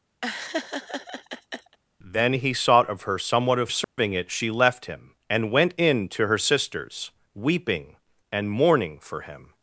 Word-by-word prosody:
Then 115 Hz, +7 st, +1 dB
he 130 Hz, 0 st, 0 dB
sought 120 Hz, -2 st, +5 dB
of 100 Hz, -3 st, -8 dB
her 95 Hz, -, -2 dB
somewhat 125 Hz, +6 st, +1 dB
of 120 Hz, -1 st, -2 dB
serving 105 Hz, -4 st, -2 dB
it 90 Hz, -1 st, -4 dB
she 115 Hz, -, -2 dB
left 125 Hz, +2 st, +2 dB
him, -, -, -14 dB, 0.2 s
and 110 Hz, 0 st, 0 dB
went 170 Hz, +7 st, +4 dB
in 145 Hz, -, +2 dB
to -, -, -2 dB
her -, -, +2 dB
sisters, -, -, -1 dB, 0.2 s
weeping 110 Hz, -, -2 dB, 0.3 s
and 105 Hz, 0 st, -3 dB
mourning 110 Hz, -, +2 dB
for -, -, -11 dB
him. 65 Hz, -3 st, -17 dB
115 Hz, 145 wpm, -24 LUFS, 100-125 Hz, 0.3 s, sought